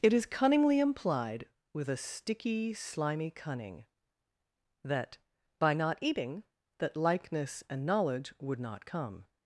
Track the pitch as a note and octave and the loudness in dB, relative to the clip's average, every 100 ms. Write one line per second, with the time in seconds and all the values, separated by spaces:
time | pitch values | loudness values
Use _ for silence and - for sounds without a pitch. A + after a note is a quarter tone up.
0 | A3 A#3+ A3+ - C4+ D4 D4 C#4+ C#4+ C#4 | 6 4 0 2 4 6 6 6 2 0
1 | F#3 C3+ A2+ A2+ - _ _ D3+ C#3 B2+ | -2 0 -2 -6 -12 _ _ -6 -4 -4
2 | - - - A3 A#3 A3 A3 G#3+ - - | -6 -8 -6 -4 -2 -2 -2 -6 -8 -2
3 | D3+ D3+ D#3+ - D#3 B2+ G#2 F#2 A2 _ | -2 -2 -4 -6 -8 -6 -8 -14 -18 _
4 | _ _ _ _ _ _ _ _ C3+ C#3 | _ _ _ _ _ _ _ _ -2 -2
5 | A#2 - _ _ _ _ D#3 D3+ D#3+ - | -2 -12 _ _ _ _ 4 4 0 0
6 | D4 D#4 B2+ F3 - _ _ _ D#3 D#3 | -2 -2 -4 -8 -14 _ _ _ -4 0
7 | E3 F3+ - D#3 C#3 - - C3+ C#3+ G#3+ | 2 2 -2 -4 -4 -8 -8 -4 0 2
8 | E3 B2+ C#3 - C#3 B2+ A#2+ G#2 - F3 | 2 -2 -6 -10 -6 -4 -6 -8 -8 -6
9 | B2 F#2 G2 _ | -6 -10 -16 _